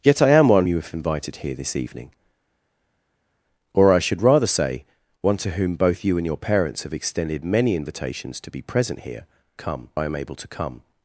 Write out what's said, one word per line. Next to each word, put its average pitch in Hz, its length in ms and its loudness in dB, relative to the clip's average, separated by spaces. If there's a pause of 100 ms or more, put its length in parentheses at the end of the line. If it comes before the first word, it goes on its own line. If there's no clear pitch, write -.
"'Yet 143 180 4
I 135 80 6
am 151 180 8
one 95 200 6
you 87 80 0
have 82 180 -6
invited 78 440 -6
here 69 180 -6
this 69 220 -8
evening, 62 340 -8 (1600)
or, 98 180 8
I 90 60 6
should 87 240 -2
rather 131 240 4
say, 65 400 -2 (380)
one 98 140 2
to 92 140 -6
whom 90 240 -2
both 90 300 0
you 90 140 0
and 85 80 -4
your 78 100 -4
parents 95 460 -2
have 71 100 -10
extended 78 500 -6
many 107 320 0
invitations 69 680 -8
to - 100 -16
be 65 100 -10
present 120 380 -4
here 58 260 -14 (300)
come 65 380 -10
I 78 120 -4
am 76 100 -4
able 69 180 -10
to - 140 -16
come. 65 340 -10 (220)